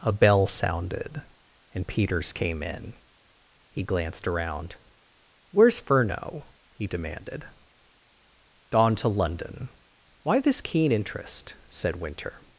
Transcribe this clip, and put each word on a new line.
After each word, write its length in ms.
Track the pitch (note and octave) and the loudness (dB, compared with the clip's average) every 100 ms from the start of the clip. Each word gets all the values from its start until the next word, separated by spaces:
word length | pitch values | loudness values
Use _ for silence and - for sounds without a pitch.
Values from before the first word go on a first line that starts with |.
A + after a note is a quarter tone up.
A 80 | - | 0
bell 360 | G#2 G#2+ G2+ F#2+ | 4 6 6 4
sounded, 720 | - F#2 E2+ F2 - - - - _ _ _ _ | 2 2 -2 -4 -6 -6 -10 -12 _ _ _ _
and 140 | - F2+ | -8 -4
Peters 460 | - G2 F2 D#2+ | -2 0 0 0
came 300 | - F2+ D#2+ | -2 -4 -4
in. 300 | D#2+ - - - _ _ _ _ _ _ _ | -6 -8 -12 -16 _ _ _ _ _ _ _
He 140 | - | -8
glanced 440 | F2+ F2+ E2 - - | -2 -2 -2 -4 -2
around. 480 | E2+ E2 D#2 D#2+ - - _ _ _ _ _ _ | -2 -2 -6 -10 -14 -20 _ _ _ _ _ _
"Where's 280 | F#3+ A#3 - | 6 6 6
Furneaux?" 680 | - C3+ A2 - - D3+ - _ _ | 2 2 2 -2 -8 -10 -14 _ _
he 140 | - G#2 | -8 -4
demanded. 580 | E2+ D#2+ - - - - - _ _ _ _ _ _ _ _ _ _ _ | -4 -6 -8 -10 -12 -14 -20 _ _ _ _ _ _ _ _ _ _ _
"Gone 240 | A2+ A2+ | 4 4
to 120 | A2 A#2+ | 2 0
London. 600 | G2+ E2 E2+ - - C3 - _ _ _ _ | 0 0 -2 -8 -10 -12 -14 _ _ _ _
Why 160 | D3 A#3 | 0 2
this 220 | C#4 C4 | 4 2
keen 320 | - E3 D#3 | 2 2 4
interest?" 640 | A2 G#2 - - - - - - | 2 0 -8 -4 -6 -6 -14 -8
said 300 | - F2 E2 | -2 -2 -2
Winter. 420 | E2 D2 - - - | -8 -8 -12 -14 -20